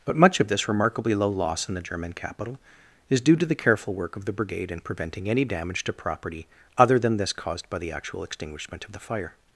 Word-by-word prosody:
But - - -1
much 180 +4 +8
of - - +4
this 100 -1 +1
remarkably 115 +2 +1
low 100 0 +2
loss 85 -4 -2
in 95 - -4
the 90 - -6
German 85 0 -7
capital 115 +8 -9 0.5
is 130 -2 +3
due 155 +6 +8
to 170 +1 +1
the 160 -2 +1
careful 115 -6 +3
work 90 -3 -6
of 100 - -11
the 110 - -3
brigade 95 -4 -5
in 85 - -7
preventing 90 +4 -7
any 130 +5 +3
damage 90 -6 -4
to - - -3
property 80 -1 -7 0.3
other 125 +1 +9
than 115 -2 +2
this 100 -3 0
caused - - -7
by - - -4
the 85 -2 -6
actual 70 - -8
extinguishment 75 -1 -10
of - - -19
the - - -12
fire. - - -7
100 Hz, 230 wpm, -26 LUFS, 85-120 Hz, 0.5 s, other